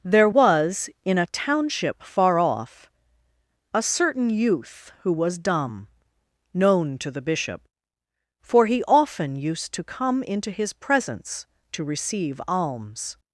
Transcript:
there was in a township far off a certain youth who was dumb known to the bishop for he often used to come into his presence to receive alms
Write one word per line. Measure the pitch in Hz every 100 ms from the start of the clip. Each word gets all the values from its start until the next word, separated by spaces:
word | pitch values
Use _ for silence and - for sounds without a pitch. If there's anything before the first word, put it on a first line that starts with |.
there | 185 214 214
was | 226 247 156 160 196 - _
in | 196 185
a | 175
township | - - 302 302 - 156 -
far | - - 185 170
off | 170 110 113 - - _ _ _ _ _ _ _ _
a | 208
certain | 220 - 339 262 240
youth | 214 233 160 - - - _
who | 185
was | 160 170 175
dumb | 180 165 135 104 101 _ _ _ _ _ _
known | 180 196 190 151 135
to | 147
the | 135
bishop | 135 156 - 90 _ _ _ _ _ _ _ _
for | - 240 220
he | 247 -
often | 285 294 - 147 135
used | 151 160 -
to | -
come | 170 - 262 262
into | - 202 214
his | 196 208
presence | - - 277 - 110 - - - _ _
to | -
receive | 147 147 - 214 156 135 -
alms | 185 160 120 107 110 - - _